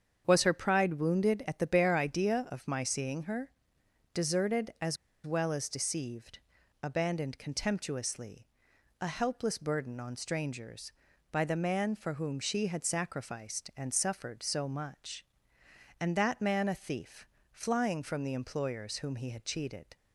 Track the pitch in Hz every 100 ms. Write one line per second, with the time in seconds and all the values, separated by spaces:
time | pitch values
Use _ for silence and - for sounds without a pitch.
0 | _ _ - 180 185 170 - 190 190 151
1 | 156 180 208 214 - - 160 180 180 170
2 | 143 165 196 233 254 127 - 135 127 -
3 | 131 147 160 226 269 _ _ _ _ _
4 | _ - 156 180 202 233 226 - 165 156
5 | _ _ 151 165 165 147 - 135 - 170
6 | 127 117 - - _ _ _ _ 147 165
7 | 170 170 139 - - 139 214 202 - 135
8 | 117 - 113 110 - _ _ _ _ _
9 | 180 - 240 247 226 - 151 151 135 123
10 | 123 123 - 160 147 127 113 113 - _
11 | _ _ _ 156 160 165 175 190 208 214
12 | 165 147 156 139 - 208 208 170 - 170
13 | 175 143 - 117 107 - - - 135 -
14 | 185 - 120 110 - 151 139 135 147 -
15 | - - _ _ _ _ - - - -
16 | 170 175 214 - 202 196 202 180 - 127
17 | - - - _ _ - - 233 240 160
18 | 135 147 139 131 127 151 139 117 107 -
19 | 143 123 127 117 - 160 139 104 - -
20 | _